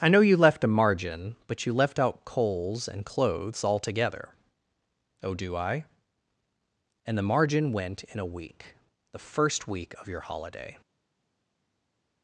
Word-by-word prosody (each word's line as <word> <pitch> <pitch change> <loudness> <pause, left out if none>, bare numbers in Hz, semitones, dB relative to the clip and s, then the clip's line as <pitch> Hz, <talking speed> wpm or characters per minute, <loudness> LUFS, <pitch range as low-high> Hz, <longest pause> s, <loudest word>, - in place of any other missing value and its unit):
'I 160 - +7
know 200 +3 +9
you 200 -3 +8
left 155 -4 +6
a - - +5
margin, 100 -3 +1
but 115 - -5
you 120 - -1
left 140 +4 +2
out 125 -3 0
coals 100 +3 -2
and 100 -1 -9
clothes 110 +2 -2
altogether.' 105 +2 -1 0.9
'Oh, 95 0 -5
do 90 -1 -7
I?' 115 - -3 1.2
'And 115 -2 -2
the 100 +1 -1
margin 150 +1 +3
went 95 -3 -5
in - - -14
a 90 -4 -6
week, 85 -2 -15 0.3
the - - -14
first 150 -1 -1
week 95 -5 -8
of - - -18
your - - -8
holiday. - - -11
110 Hz, 145 wpm, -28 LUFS, 95-140 Hz, 1.2 s, know